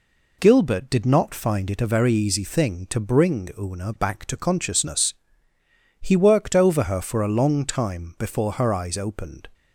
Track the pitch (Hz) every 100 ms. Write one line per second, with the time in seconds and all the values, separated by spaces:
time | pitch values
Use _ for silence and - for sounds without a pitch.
0 | _ _ _ _ 196 262 156 92 135 127
1 | 117 143 - - 120 104 92 101 117 113
2 | 123 110 104 104 95 - 139 87 92 120
3 | 104 127 180 127 90 - 98 90 95 113
4 | 98 95 - 131 - 180 - 101 - -
5 | - - _ _ _ _ _ _ _ _
6 | - 185 202 214 - 185 185 151 95 92
7 | - 113 104 107 143 147 139 - 110 87
8 | 85 - 113 - 107 98 120 95 87 95
9 | 101 - 82 71 - _ _